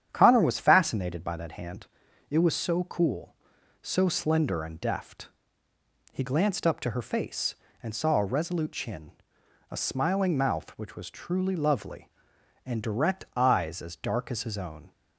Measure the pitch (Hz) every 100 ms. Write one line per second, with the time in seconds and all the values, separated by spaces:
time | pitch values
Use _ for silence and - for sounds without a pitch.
0 | _ - 208 254 151 - - 180 - 107
1 | 90 85 85 82 85 - 87 98 - _
2 | _ _ _ 151 175 - - 175 180 -
3 | 165 90 - _ _ _ _ _ - -
4 | 185 - 156 160 147 85 80 80 85 85
5 | - - - _ _ _ _ _ _ _
6 | - - 123 139 202 180 170 - 127 107
7 | - 233 - - - - _ _ 117 -
8 | 156 131 101 131 170 175 156 - - 85
9 | 76 _ _ _ _ _ _ 110 - 131
10 | 151 196 190 143 135 80 - - 107 -
11 | 90 - - 185 185 180 151 127 - -
12 | - _ _ _ _ _ 127 117 110 107
13 | 160 185 - 123 127 107 80 80 82 -
14 | 117 117 - 117 117 101 87 78 76 _
15 | _